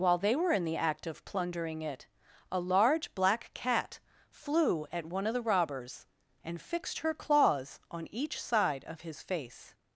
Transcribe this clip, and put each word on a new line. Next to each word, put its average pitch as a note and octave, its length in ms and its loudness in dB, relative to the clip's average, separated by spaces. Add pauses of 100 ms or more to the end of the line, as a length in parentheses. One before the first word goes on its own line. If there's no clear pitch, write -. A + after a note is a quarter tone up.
While F3+ 160 4
they G#3 180 2
were E4+ 160 2
in F#3+ 140 2
the D#3+ 120 0
act D3+ 280 -2
of D#3+ 200 -8
plundering E3+ 580 -4
it, D3 240 -6 (440)
a F#3 80 0
large G3+ 540 2
black G3 400 2
Cat - 460 -2 (320)
flew C4+ 600 0
at E3+ 140 -4
one F#3+ 220 -4
of A3+ 80 -2
the A#3+ 80 -2
robbers, D3+ 640 -2 (360)
and E3+ 160 -6
fixed - 420 -6
her D#4+ 120 -2
claws G3+ 680 2 (120)
on E3 160 -8
each C#4 340 -6
side F3 440 0
of D#3+ 160 -10
his D#3+ 200 -10
face. - 540 -8 (200)